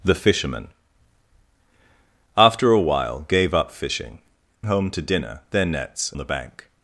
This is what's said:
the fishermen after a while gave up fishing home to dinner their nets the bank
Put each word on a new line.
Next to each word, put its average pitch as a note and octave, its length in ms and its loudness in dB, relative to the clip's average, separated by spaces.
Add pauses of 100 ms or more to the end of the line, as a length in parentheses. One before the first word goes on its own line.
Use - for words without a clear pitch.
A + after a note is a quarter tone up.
the F#2 120 2
fishermen C2+ 540 -2 (1700)
after A2+ 340 6
a A2 80 6
while C#2 480 -2
gave F#2 260 2
up E2 180 0
fishing - 460 -8 (460)
home G2 280 0
to F2 100 -6
dinner C#2+ 380 -4 (120)
their G2 140 0
nets - 520 -6
the C#2+ 80 -8
bank C2 400 -10 (180)